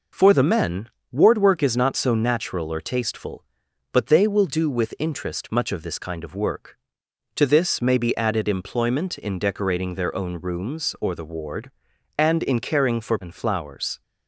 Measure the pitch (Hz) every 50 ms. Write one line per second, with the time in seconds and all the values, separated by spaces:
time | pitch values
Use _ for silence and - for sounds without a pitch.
0 | _ _ _ - 190 196 190 139 131 160 220 233 135 87 85 95 110 - _ _
1 | _ _ - 127 175 214 233 220 196 196 185 - 147 127 113 123 123 131 123 -
2 | - 131 117 110 113 120 123 113 - - - 90 80 78 80 80 - - 131 127
3 | 113 - - - - 85 69 - _ _ _ _ _ _ _ _ _ _ - 127
4 | 113 - 151 175 202 220 202 208 196 147 - 156 165 151 127 120 113 - - _
5 | 156 165 143 - - 82 78 - - - 110 120 123 - 98 82 78 85 - -
6 | - 90 90 82 80 78 - 98 104 95 73 - _ - - _ _ _ _ _
7 | _ _ _ _ _ _ _ - 147 127 143 156 180 - - - 120 127 127 123
8 | 113 117 - - 117 110 107 110 101 104 98 95 90 - - 120 117 120 123 143
9 | 180 180 - - - 101 98 90 104 101 95 - 101 95 90 90 92 92 90 92
10 | 90 87 - 95 95 90 87 82 80 90 87 87 92 117 151 160 - - - -
11 | 110 98 87 - 80 78 82 82 78 73 76 98 120 - _ _ _ _ _ _
12 | _ _ _ - 156 160 165 165 - - 131 117 - - 156 147 139 123 117 117
13 | 110 - 117 101 - 87 - - - 117 101 87 76 73 69 - - - - _
14 | _ _ _ _ _